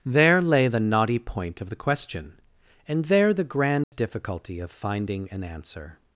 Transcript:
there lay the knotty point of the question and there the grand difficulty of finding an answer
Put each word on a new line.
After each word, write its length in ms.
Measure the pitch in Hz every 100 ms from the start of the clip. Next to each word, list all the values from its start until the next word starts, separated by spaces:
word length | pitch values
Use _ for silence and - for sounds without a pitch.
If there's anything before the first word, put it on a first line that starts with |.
there 360 | 135 139 160 180
lay 260 | 175 143 127
the 120 | 113
knotty 400 | 107 110 110 120
point 420 | - 104 87 87
of 80 | 95
the 60 |
question 580 | - - 143 - 85 76 - _ _ _ _ -
and 180 | 156
there 280 | 156 196 208
the 100 | 190
grand 520 | 147 135 139 143 147
difficulty 640 | - 113 104 - 90 - 87
of 120 | 87
finding 580 | - 104 101 104 98 95
an 120 | 95
answer 560 | 87 80 78 - 76 80 _